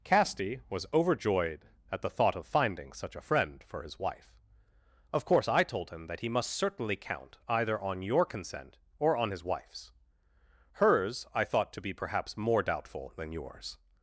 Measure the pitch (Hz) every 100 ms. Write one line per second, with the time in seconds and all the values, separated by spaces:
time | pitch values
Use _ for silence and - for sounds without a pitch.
0 | - 196 196 - 98 131 - 95 80 160
1 | 170 143 107 95 85 78 - _ - 95
2 | 95 - 107 90 - 151 123 85 69 -
3 | 92 - - 151 85 69 - 80 76 -
4 | 92 - - - _ - _ _ _ _
5 | _ 151 - 175 110 127 - 104 85 82
6 | 80 85 117 120 - - - - 110 98
7 | - 76 65 - - 113 113 107 98 92
8 | 95 139 180 - 82 78 67 _ _ _
9 | 151 127 110 92 87 80 - - - _
10 | _ _ _ _ _ _ _ - 214 131
11 | 95 123 - 117 104 117 101 - 98 90
12 | 92 101 - - 110 113 90 76 - -
13 | 67 - 80 80 64 - - - _ _